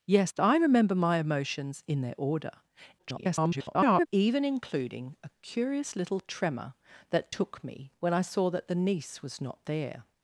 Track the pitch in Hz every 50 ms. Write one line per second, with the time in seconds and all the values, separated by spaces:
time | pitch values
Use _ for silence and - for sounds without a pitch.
0 | _ - 190 196 190 165 - - 175 208 277 330 330 302 254 240 220 185 190 185
1 | 175 170 170 165 156 156 151 139 139 - - - 139 139 139 - _ - 151 139
2 | 127 120 - - 139 139 156 160 - - - - _ _ _ - - - _ _
3 | _ - 123 - - 190 165 - 160 165 170 139 - - - - 196 254 196 -
4 | 349 _ - 196 202 226 240 285 285 277 277 254 - - - 143 127 120 - 120
5 | 127 131 156 _ - 151 _ _ - - - 233 240 262 277 285 285 - - 196
6 | 180 - 196 190 _ - - - 196 165 139 110 113 135 - _ _ _ - -
7 | - _ - 170 - _ - - 190 - - - - - - - 135 135 _ _
8 | - 175 175 175 180 - - 208 185 180 165 180 - - 180 175 185 190 202 160
9 | - - - - - 135 - - 143 123 - _ _ - 151 156 147 123 - 123
10 | 110 _ _ _